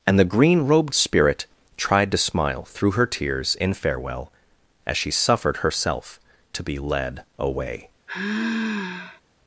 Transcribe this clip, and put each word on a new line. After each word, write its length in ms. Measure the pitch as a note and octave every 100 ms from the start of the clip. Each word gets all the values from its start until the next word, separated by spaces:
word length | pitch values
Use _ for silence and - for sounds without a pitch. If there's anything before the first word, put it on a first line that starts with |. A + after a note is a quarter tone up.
| -
And 100 | F#2+
the 80 |
green 360 | F2+ G#2 D#3 F3
robed 320 | C3+ D#3 D#3
spirit 520 | - - F#2 D2 C#2 - _ _ -
tried 340 | - G2 G2+
to 60 | G2
smile 480 | - F2 C#2+ B1+
through 260 | - - G2+
her 140 | G2+
tears 500 | B2 - C#2+ C2+ C2 -
in 140 | F#2+
farewell 580 | F#2+ D#2+ C2 C2 B1+ B1+ _ _ _ _ _
as 120 | - C2
she 140 | D2+
suffered 460 | - - A#2 D2+ D2
herself 640 | D#2+ - - D2+ - - _ _ _
to 100 | -
be 140 | F2 C#2
led 460 | C#2+ C#2 B1+ C2 - -
away. 520 | C#2 C2+ B1 A#1 - _ - F3+ G3+ G#3+ A3+ A3+ A3 G#3 F#3 F3+ F3+ - _ _